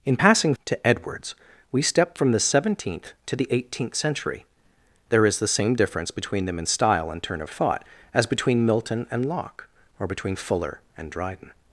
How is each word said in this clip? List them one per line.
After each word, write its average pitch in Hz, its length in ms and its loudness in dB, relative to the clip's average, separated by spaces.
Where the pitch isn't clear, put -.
In 131 140 2
passing 180 500 4
to - 220 -2
Edwards, - 480 0
we 139 100 0
step - 340 2
from 135 140 4
the 110 80 4
seventeenth - 760 0
to - 80 -4
the 127 160 -2
eighteenth 123 460 -2
century. 139 500 -4
There 110 180 6
is 101 140 2
the 104 80 0
same 110 260 2
difference 92 380 0
between 98 320 -4
them 87 140 -4
in 82 80 -4
style 87 440 2
and 82 100 -8
turn 87 200 -6
of 76 100 -8
thought - 320 -2
as 120 120 4
between 120 380 2
Milton 113 460 0
and 120 140 -2
Locke, - 420 -8
or 98 80 -4
between 95 300 -4
Fuller 85 420 -2
and 78 140 -12
Dryden. 90 400 -8